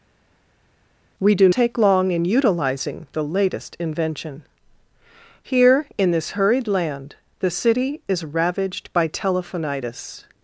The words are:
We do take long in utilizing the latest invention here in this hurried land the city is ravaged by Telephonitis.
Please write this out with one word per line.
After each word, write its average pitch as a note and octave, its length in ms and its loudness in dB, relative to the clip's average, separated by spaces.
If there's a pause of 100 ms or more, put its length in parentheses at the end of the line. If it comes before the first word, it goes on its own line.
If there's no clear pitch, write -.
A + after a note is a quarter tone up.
(1200)
We G3+ 140 4
do F#3 180 6
take A#3+ 260 2
long F#3+ 340 4
in E3+ 140 0
utilizing D#3+ 880 0
the D#3 100 -2
latest E3+ 560 -4
invention D#3+ 680 -4 (960)
here B3+ 460 4 (100)
in F#3 140 2
this E3 200 -2
hurried G#3+ 360 0
land D#3 480 -4 (240)
the F3+ 100 0
city B3+ 580 0
is E3+ 180 -2
ravaged F3 680 -4
by E3 160 0
Telephonitis. D#3+ 1160 -4 (180)